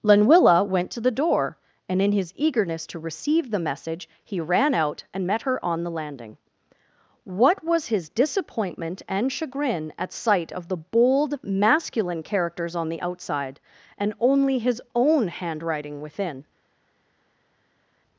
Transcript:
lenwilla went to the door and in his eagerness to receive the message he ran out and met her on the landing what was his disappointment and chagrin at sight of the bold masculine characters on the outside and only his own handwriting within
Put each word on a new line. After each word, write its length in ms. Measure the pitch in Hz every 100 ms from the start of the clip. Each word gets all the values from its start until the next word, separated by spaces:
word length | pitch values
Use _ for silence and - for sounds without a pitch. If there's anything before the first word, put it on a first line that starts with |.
lenwilla 640 | 208 208 214 349 240 175 202
went 220 | 185 180
to 100 | -
the 100 | 233
door 460 | 226 320 226 135 - _ _ -
and 140 | 185
in 100 | 202
his 220 | 208 180
eagerness 520 | - 311 247 180 165 -
to 120 | 170
receive 520 | 160 - - 320 269
the 80 | 208
message 500 | 160 139 - 170 - _
he 160 | _ 185
ran 340 | 160 180 285
out 300 | 196 151 - -
and 140 | 196 180
met 160 | 220
her 200 | 277 254
on 200 | 175 165
the 80 | 170
landing 460 | 165 151 135 113 110 _ _ _ _ _ _ _ _
what 400 | - 185 262 392
was 240 | 320 330 -
his 220 | 214 160
disappointment 920 | - 302 403 - - 190 - 165 190 -
and 240 | 190 254
chagrin 600 | - 294 269 285 175 156 -
at 160 | 185
sight 380 | - 233 196 165
of 180 | 185 170
the 80 | 180
bold 580 | 160 233 247 269 294 269
masculine 800 | - 196 208 311 - 240 180 170
characters 520 | - 202 170 - 170
on 140 | 170 160
the 120 | 165
outside 580 | 180 180 - 147 135 135 _ _ - _
and 160 | 208 208
only 400 | 247 277 277 262
his 220 | 233 233 -
own 320 | 240 277 320 185
handwriting 720 | - 175 156 165 151 147 147
within 460 | 151 - 185 131 - _ _ _ _ _ _ _ _ _ _ _ _ _ _ _ _